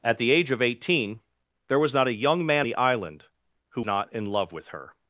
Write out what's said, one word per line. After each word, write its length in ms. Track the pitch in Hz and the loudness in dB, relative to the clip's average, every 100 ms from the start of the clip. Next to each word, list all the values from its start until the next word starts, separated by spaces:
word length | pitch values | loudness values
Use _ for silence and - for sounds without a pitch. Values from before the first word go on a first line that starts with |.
At 140 | 117 113 | 0 0
the 140 | 120 | 4
age 180 | 156 151 | 2 2
of 140 | 120 | 0
eighteen 560 | 123 120 - 170 104 113 _ _ _ _ _ | 0 0 -2 0 -2 -8 _ _ _ _ _
there 100 | 139 | 0
was 160 | 151 | 2
not 140 | 135 127 | 2 2
a 60 | |
young 300 | 107 139 170 | 2 0 0
man 240 | 160 147 | 2 0
the 140 | 120 - | 0 0
island 500 | 127 123 87 76 - _ _ _ _ | 0 0 -4 -12 -20 _ _ _ _
who 120 | - | -6
not 280 | 107 101 104 | -2 -4 -4
in 120 | 113 | -6
love 280 | 104 101 90 | -4 -2 -4
with 180 | 82 - | -8 -14
her. 260 | 80 69 _ | -16 -16 _